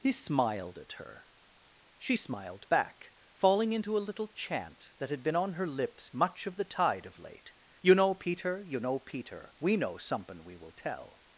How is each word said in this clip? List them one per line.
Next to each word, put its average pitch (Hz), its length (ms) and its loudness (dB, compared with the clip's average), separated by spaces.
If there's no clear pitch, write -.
He 269 100 4
smiled 110 680 2
at - 140 -14
her. - 340 -14
She 247 200 2
smiled 98 540 -2
back, - 420 0
falling 208 400 4
into 214 240 -2
a - 20 4
little 208 300 -4
chant - 720 -8
that 131 100 -4
had 135 140 -4
been 156 120 0
on 185 180 2
her 180 140 -2
lips 135 460 -4
much 175 340 0
of 180 80 -6
the 202 80 -4
tide 113 420 2
of - 140 -16
late: - 340 -18
"You 185 140 10
know, 190 200 4
Peter! 185 500 -2
You 139 140 -4
know, 127 200 0
Peter! - 600 -10
We 185 160 4
know 107 220 0
somepin' 92 480 -4
we 90 100 -14
will 80 160 -16
tell!" - 500 -8